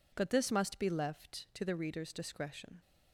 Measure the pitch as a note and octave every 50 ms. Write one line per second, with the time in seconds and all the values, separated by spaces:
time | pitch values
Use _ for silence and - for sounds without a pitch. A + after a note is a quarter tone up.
0 | _ _ - - G3 - - C4 B3+ - A3+ G3+ G3 - - - G3+ F#3+ E3+ D#3
1 | D3 D3 D#3 - - - - - - _ _ - G3 F#3 F3+ E3 D#3+ D#3 D3+ E3
2 | D#3+ - - - D#3+ - - - D3 D3 - - - - F3+ F3 _ _ - _
3 | _ -